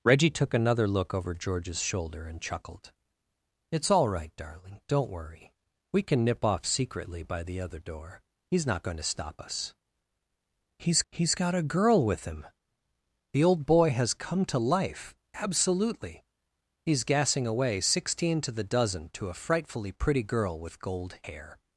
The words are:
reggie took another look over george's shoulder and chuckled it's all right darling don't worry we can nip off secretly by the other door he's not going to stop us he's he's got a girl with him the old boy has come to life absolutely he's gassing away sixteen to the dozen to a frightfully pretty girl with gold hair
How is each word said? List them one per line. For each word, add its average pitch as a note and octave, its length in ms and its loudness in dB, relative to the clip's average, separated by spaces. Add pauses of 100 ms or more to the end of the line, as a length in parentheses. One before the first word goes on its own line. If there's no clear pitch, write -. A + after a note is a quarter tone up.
reggie C#3+ 280 8
took - 240 0
another A#2 320 4
look G2 260 2
over F2+ 200 -4
george's F2 480 -4
shoulder E2 440 -4
and E2 160 -10
chuckled - 500 -10 (800)
it's D#3+ 200 0
all E3 180 6
right E2 260 -4
darling F2 520 -14
don't C#3+ 240 0
worry D#2+ 420 -12 (380)
we G3+ 100 2
can C3 220 2
nip A#2 200 2
off G2+ 220 2
secretly F2 560 -4
by E2+ 220 -6
the F#2 180 -6
other E2+ 180 -8
door E2 440 -12 (260)
he's F3 160 2
not G2+ 160 0
going F2 160 -4
to D#2 140 -6
stop - 280 -8
us - 360 -10 (1040)
he's E3+ 320 2
he's - 240 0
got F3 180 0
a F3+ 100 0
girl F#3 400 4
with G2 220 0
him D#2 220 -10 (880)
the C#3 100 4
old E3+ 240 4
boy D#3+ 240 6
has A#2+ 240 0
come F#3 300 -2
to - 140 -2
life C#3 560 0 (200)
absolutely F#3 880 -2 (580)
he's D3 220 2
gassing C#3 420 0
away A2+ 340 0
sixteen E3 600 0
to C3+ 100 -6
the A2 120 -4
dozen G2 460 0
to - 200 -8
a F2+ 60 -8
frightfully C3 560 -4
pretty C#3 320 0
girl G2+ 360 -2
with E2 220 -12
gold F#2 440 -6
hair D2+ 340 -14 (180)